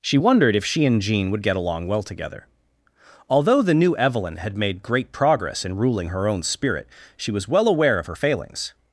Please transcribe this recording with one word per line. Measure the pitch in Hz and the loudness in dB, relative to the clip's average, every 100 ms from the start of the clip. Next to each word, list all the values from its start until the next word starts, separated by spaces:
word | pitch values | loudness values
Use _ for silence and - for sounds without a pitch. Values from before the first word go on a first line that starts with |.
She | - 143 | 2 2
wondered | 202 254 131 104 | 4 4 4 2
if | |
she | - 165 143 | -2 0 2
and | 113 | 2
Jean | 98 107 95 | 0 0 0
would | 107 | -2
get | 101 92 | -2 0
along | 87 82 87 | -2 -4 -4
well | 104 | -4
together. | 101 85 78 - - _ _ _ _ _ - - _ | -4 -10 -10 -12 -20 _ _ _ _ _ -20 -20 _
Although | 135 151 277 | 2 4 2
the | 196 | 4
new | 156 175 156 | 4 4 2
Evelyn | 135 120 90 80 | 0 0 -4 -6
had | 98 101 | -8 -2
made | 101 92 | -2 -2
great | - 123 120 | -2 -2 -2
progress | - 143 151 85 - 92 | 0 2 2 -2 -6 -6
in | 95 | -2
ruling | 127 107 82 | 0 0 -4
her | 87 104 | -2 -2
own | 98 | -2
spirit | - - 135 78 57 - - - | -4 -4 -2 -4 -6 -20 -20 -10
she | - | -6
was | 101 95 | -4 0
well | 180 226 | 2 2
aware | 160 147 98 | 4 2 2
of | 85 | -4
her | |
failings. | 82 143 117 - - - _ _ | -4 -2 -2 -6 -12 -12 _ _